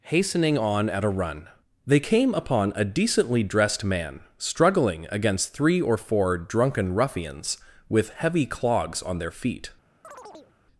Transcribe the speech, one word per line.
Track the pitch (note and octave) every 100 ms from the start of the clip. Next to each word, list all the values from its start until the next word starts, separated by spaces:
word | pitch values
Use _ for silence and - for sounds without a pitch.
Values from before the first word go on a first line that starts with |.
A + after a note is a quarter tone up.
Hastening | - E3 G3 F3 D#3+ C#3+
on | A2 G#2 G#2+
at | G2
a | G#2+
run, | F#2+ E2+ D2+ - - _ _
they | - C#3+
came | - A3 C4
upon | F3+ - A#2+ G2+
a | G2+
decently | G2+ A2 A3+ - A#2+ A#2+
dressed | G2+ G#2 G#2 -
man | G2+ F2+ D#2 C2+ - _
struggling | - - E3 F#3+ A#2 D#2+ E2
against | G#2 G#2+ F#2+ -
three | - D3+ F3+
or | C3+
four | A2 - G#2+ F#2 F2
drunken | E2+ A2 C3 C3+ F#2+
ruffians | F#2 C#3 F#2+ D#2+ C#2 - - - - _
with | A2 G#2
heavy | - E3 F3
clogs | B2+ - B2 A2 E2 -
on | - F2+
their | E2
feet. | - B2 F#2 - - _ _ - C5 G#4+ D#4+ - _ _